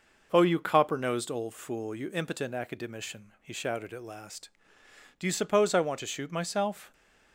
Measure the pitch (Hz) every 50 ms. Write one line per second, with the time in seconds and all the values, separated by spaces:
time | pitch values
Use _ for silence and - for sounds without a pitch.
0 | _ _ _ _ _ _ - 175 175 180 170 156 - - - 156 143 - 156 131
1 | 127 127 120 120 117 - 139 120 113 113 - - - - 123 113 110 110 110 110
2 | 131 - - 170 165 - 160 - 143 123 123 123 120 - 135 123 120 117 113 110
3 | - - - 110 104 104 - _ _ - 117 - - 131 117 113 110 101 113 123
4 | 120 113 107 107 107 104 - - - - _ _ _ _ _ _ - - - -
5 | - - _ _ - 185 175 - 208 - - 208 208 202 - 180 160 147 139 -
6 | 135 - - - 139 147 165 165 175 - - 202 202 208 196 - - - _ _
7 | _ _ _ _ _ _